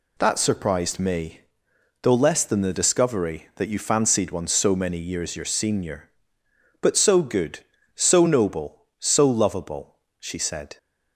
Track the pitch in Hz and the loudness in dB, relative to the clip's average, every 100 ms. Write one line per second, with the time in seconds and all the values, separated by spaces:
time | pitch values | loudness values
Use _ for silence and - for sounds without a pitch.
0 | _ _ 208 - - 113 107 90 87 - | _ _ -2 0 0 0 0 0 -2 -2
1 | 95 87 80 - _ _ _ _ _ _ | -2 -2 -6 -12 _ _ _ _ _ _
2 | - 123 143 147 - 104 95 90 87 - | 2 4 4 2 0 0 0 0 -2 2
3 | 127 110 85 80 - - 101 104 - 110 | 0 0 -4 -6 -14 -6 -4 -4 0 0
4 | 110 - 92 87 85 - 104 95 92 85 | 2 0 -2 -6 -4 0 2 0 -2 -4
5 | 87 90 82 85 76 - 110 104 85 73 | -6 -6 -6 -8 -6 -4 -2 -4 -6 -12
6 | _ _ _ _ _ _ _ _ 180 - | _ _ _ _ _ _ _ _ 0 2
7 | - 185 139 101 76 - _ _ _ - | 4 4 2 -4 -4 -8 _ _ _ -4
8 | - 180 170 143 101 87 73 _ _ _ | 2 4 6 4 2 0 -10 _ _ _
9 | - - 143 113 104 95 80 73 - _ | 0 4 4 4 0 0 -8 -12 -12 _
10 | _ _ - 85 - 78 73 - _ _ | _ _ -12 -8 -6 -8 -12 -20 _ _
11 | _ | _